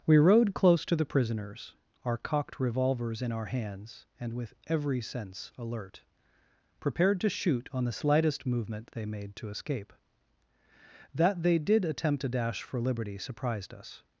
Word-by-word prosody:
We 155 -1 +9
rode 200 +7 +8
close 175 -4 +6
to 170 - +2
the 155 -1 +1
prisoners, 110 -7 -2 0.3
our 120 -1 -1
cocked 145 +4 -3
revolvers 125 -2 0
in 125 -2 -2
our 115 -1 -3
hands 105 -2 -7
and 120 -1 -5
with 120 -2 -7
every 145 -5 0
sense 110 -5 -8
alert, 115 -5 -8 0.8
prepared 190 +1 +2
to 215 - +3
shoot 165 -10 0
on 130 -2 -1
the 120 - -1
slightest 150 +1 +2
movement 115 -3 -3
they 110 -2 -5
made 100 -1 -7
to 110 - -8
escape. 105 +1 -5 1.2
That 175 +1 +3
they 175 -1 +5
did 205 +5 +3
attempt 150 -3 -1
a 135 - 0
dash 115 -3 -2
for 125 - -5
liberty 115 -5 -2
surprised 115 -3 -5
us. - - -14
125 Hz, 160 wpm, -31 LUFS, 115-155 Hz, 1.2 s, We